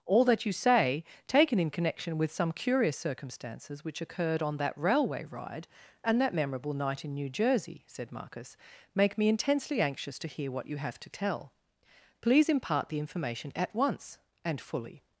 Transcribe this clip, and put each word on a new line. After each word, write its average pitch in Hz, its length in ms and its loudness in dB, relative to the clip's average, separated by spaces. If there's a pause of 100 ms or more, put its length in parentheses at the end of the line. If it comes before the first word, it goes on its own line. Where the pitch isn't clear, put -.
"All 220 200 6
that 226 200 4
you 208 60 0
say, 165 520 4 (240)
taken 277 320 6
in 165 100 4
connection 165 480 -2
with 156 140 2
some 170 200 0
curious 247 460 0
circumstances 131 840 -8
which 156 180 -8
occurred 160 400 -2
on 151 160 0
that 143 200 -2
railway 175 480 0
ride, - 420 -10 (360)
and 226 160 2
that 254 140 0
memorable 139 400 -2
night 139 320 -2
in 143 80 -6
New 143 160 -4
Jersey," 220 580 -2
said - 240 -10
Marcus, 117 460 -12 (380)
"make 202 220 4
me 214 100 4
intensely 269 520 2
anxious 143 400 -2
to - 80 -6
hear 139 240 -4
what 127 160 -4
you 147 100 -4
have 139 240 -6
to - 80 -16
tell. 175 440 -4 (680)
Please 277 280 6
impart 240 400 2
the 151 100 -2
information 147 560 -4
at - 180 -2
once, 247 460 -2 (240)
and 156 160 -2
fully. 117 440 -6 (160)